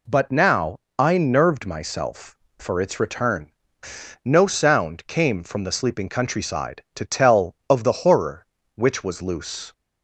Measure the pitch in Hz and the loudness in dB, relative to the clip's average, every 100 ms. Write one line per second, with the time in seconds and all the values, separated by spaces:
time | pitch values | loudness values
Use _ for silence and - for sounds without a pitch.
0 | - 139 135 135 185 117 80 101 _ - | 0 -2 0 2 2 2 -2 -8 _ -2
1 | 143 180 147 127 175 147 98 78 - - | 2 2 2 4 2 0 -8 -8 -8 -6
2 | 65 - - _ _ _ - 90 95 - | -8 -8 -20 _ _ _ -4 -2 -2 -2
3 | 107 - 123 92 73 _ _ _ - - | -4 -2 -2 -2 -8 _ _ _ -20 -18
4 | - - 123 156 196 - 151 139 82 87 | -20 -10 2 4 4 2 2 2 0 -8
5 | - - 156 95 85 104 92 - 127 120 | -8 -2 0 -2 -6 -6 -4 -2 -4 -4
6 | 95 - 123 107 - 80 62 71 _ - | -6 -4 -4 -4 -6 -6 -8 -12 _ -12
7 | 113 - 131 107 87 _ _ 131 117 - | -8 4 6 6 4 _ _ 2 2 2
8 | 175 151 78 71 _ _ _ - 123 - | 4 4 2 -8 _ _ _ -2 -2 0
9 | 95 85 92 85 - - - _ _ _ | -6 -6 -6 -6 -8 -14 -16 _ _ _